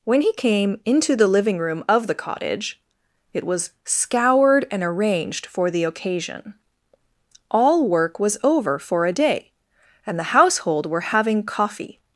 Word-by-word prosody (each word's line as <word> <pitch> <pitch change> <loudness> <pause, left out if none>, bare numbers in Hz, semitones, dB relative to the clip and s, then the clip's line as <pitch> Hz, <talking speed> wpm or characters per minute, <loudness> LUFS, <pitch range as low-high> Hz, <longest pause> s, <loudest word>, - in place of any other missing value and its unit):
When 245 +4 +2
he 445 +10 +2
came 205 - 0
into 285 +4 +2
the 215 -2 +5
living 200 -1 +1
room 160 -1 -4
of 225 +2 +3
the - - -2
cottage, - - -6 0.5
it - - -5
was 180 0 -3
scoured 265 +3 +3
and 200 -3 -4
arranged 175 0 -2
for 180 -1 -2
the 170 -1 -2
occasion. 180 +4 -6 1.0
All 275 +4 +4
work 165 0 0
was 210 +2 0
over 270 - +1
for 175 -1 -2
a 180 - 0
day, 300 +10 -1 0.5
and - - -6
the - - -4
household 170 - +4
were 165 +1 -3
having 215 +2 0
coffee. 210 0 -5
210 Hz, 155 wpm, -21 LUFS, 175-255 Hz, 1.0 s, the